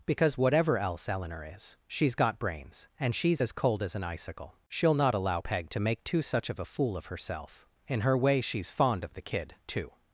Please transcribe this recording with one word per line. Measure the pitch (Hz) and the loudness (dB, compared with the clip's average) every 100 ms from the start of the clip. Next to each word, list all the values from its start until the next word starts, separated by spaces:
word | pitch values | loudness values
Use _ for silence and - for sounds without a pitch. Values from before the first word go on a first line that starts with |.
Because | - 151 160 127 | -2 2 2 4
whatever | 127 151 165 110 | 4 4 4 2
else | 98 87 - | 0 -2 -4
Eleanor | 95 85 82 | -4 -4 -8
is, | 78 101 - - _ | -10 -10 -12 -12 _
she's | - 147 | 0 0
got | - 117 - | 4 0 2
brains, | 101 78 67 - - _ | -4 -4 -10 -14 -16 _
and | 127 | 0
she's | - 170 170 | 2 2 2
as | 120 | 0
cold | - 131 104 | 2 0 0
as | 95 | -2
an | 104 | -4
icicle. | 90 85 - - - _ _ | -4 -6 -8 -10 -14 _ _
She'll | - 165 | 2 4
not | 147 139 | 6 4
allow | 107 95 87 | 4 2 0
Peg | - 95 82 | 0 -4 -2
to | - | 0
make | 107 117 | 0 0
too | - 170 | -2 -2
such | - 120 - | 0 -2 -2
of | 98 | -6
a | |
fool | 85 - 131 90 | -6 -2 -2 -2
of | - | -6
herself. | 87 - 80 76 - - _ - | -8 -6 -6 -8 -18 -20 _ -4
In | 123 | 0
her | 120 131 | 2 4
way | 135 139 | 4 2
she's | - 113 87 | 0 -2 -4
fond | - 135 101 | 2 2 2
of | 85 | -4
the | - | -10
kid, | - 98 78 - - | -4 -4 -4 -14 -6
too." | 107 78 _ _ | -6 -6 _ _